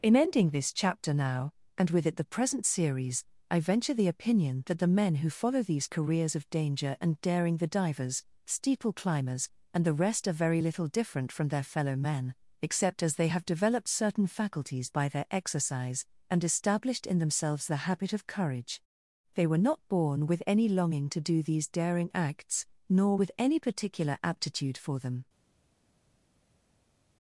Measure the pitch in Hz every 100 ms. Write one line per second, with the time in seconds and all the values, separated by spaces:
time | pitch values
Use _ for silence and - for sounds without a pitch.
0 | 220 247 330 294 170 143 - - 190 170
1 | - 147 135 127 139 - - - 180 175
2 | 160 165 156 - 254 262 - - 160 131
3 | 127 123 - - _ 170 156 214 - 240
4 | 190 165 226 226 143 131 131 170 175 190
5 | 208 147 156 - 233 262 202 147 - -
6 | 151 165 160 156 - 165 151 139 139 139
7 | 170 156 185 175 170 165 165 202 175 139
8 | 127 131 - - - - 277 262 233 -
9 | 190 151 131 127 - - _ 175 165 147
10 | 190 226 - 160 165 165 165 160 160 226
11 | 226 143 127 - 151 143 143 160 143 135
12 | 143 147 127 - - _ 160 - 185 -
13 | 165 - 165 175 - 165 208 240 - -
14 | 214 202 190 - 208 151 135 131 123 147
15 | 143 143 - 190 - 147 - 131 127 127
16 | - - _ 175 170 - 208 208 254 240
17 | - 180 160 - 156 147 - 147 156 185
18 | 190 208 - - 165 127 120 - _ _
19 | _ _ _ - 165 160 226 311 _ 185
20 | 156 143 151 170 - 208 226 185 170 151
21 | 143 170 151 165 156 156 151 170 170 175
22 | 175 - 151 - - - - - _ 190
23 | 202 196 190 - 254 320 254 - 202 -
24 | 151 139 - - 147 - 139 131 - 135
25 | 127 123 - _ _ _ _ _ _ _
26 | _ _ _ _ _ _ _ _ _ _
27 | _ _ _